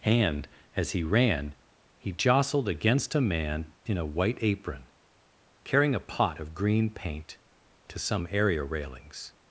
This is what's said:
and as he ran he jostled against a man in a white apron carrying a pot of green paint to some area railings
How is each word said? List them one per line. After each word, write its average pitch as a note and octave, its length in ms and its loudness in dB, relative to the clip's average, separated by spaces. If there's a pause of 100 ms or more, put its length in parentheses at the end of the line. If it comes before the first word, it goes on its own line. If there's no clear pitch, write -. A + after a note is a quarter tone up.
and F#2+ 440 2 (280)
as F2 160 -2
he F2+ 120 -2
ran D#2+ 500 2 (440)
he - 140 -8
jostled C3 580 2
against A2 460 2
a D3 60 2
man D#2+ 500 -2 (140)
in G#2 120 0
a E2 80 -2
white F2 360 0
apron E2 440 -2 (800)
carrying C#3+ 320 2
a G2 40 0
pot E2 400 0
of D#2 160 -8
green G#2+ 340 2
paint D#2 480 -8 (500)
to - 120 -10
some F2+ 320 -2
area G2 320 2
railings C#2 680 -8 (160)